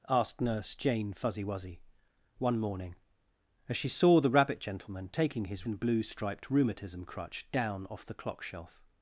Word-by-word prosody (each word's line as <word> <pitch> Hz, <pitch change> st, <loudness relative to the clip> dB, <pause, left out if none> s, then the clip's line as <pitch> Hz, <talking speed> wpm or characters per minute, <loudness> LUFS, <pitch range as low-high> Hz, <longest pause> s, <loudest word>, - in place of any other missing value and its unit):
asked 125 Hz, -3 st, +2 dB
Nurse 110 Hz, -5 st, -1 dB
Jane 110 Hz, -7 st, 0 dB
Fuzzy 110 Hz, 0 st, -3 dB
Wuzzy, 95 Hz, -3 st, -7 dB, 0.6 s
one 125 Hz, -2 st, +1 dB
morning, 95 Hz, -5 st, -4 dB, 0.7 s
as -, -, 0 dB
she -, -, 0 dB
saw 175 Hz, -2 st, +8 dB
the 140 Hz, -3 st, +4 dB
rabbit 140 Hz, +2 st, +5 dB
gentleman 95 Hz, -2 st, -8 dB
taking 140 Hz, -, 0 dB
his 100 Hz, +1 st, -8 dB
and 110 Hz, -4 st, -4 dB
blue 115 Hz, -2 st, +2 dB
striped 105 Hz, +2 st, -6 dB
rheumatism 100 Hz, -9 st, +1 dB
crutch -, -, -9 dB
down 105 Hz, -7 st, -1 dB
off 110 Hz, -1 st, -11 dB
the -, -, -9 dB
clock -, -, -8 dB
shelf. -, -, -11 dB
110 Hz, 165 wpm, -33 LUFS, 100-125 Hz, 0.7 s, saw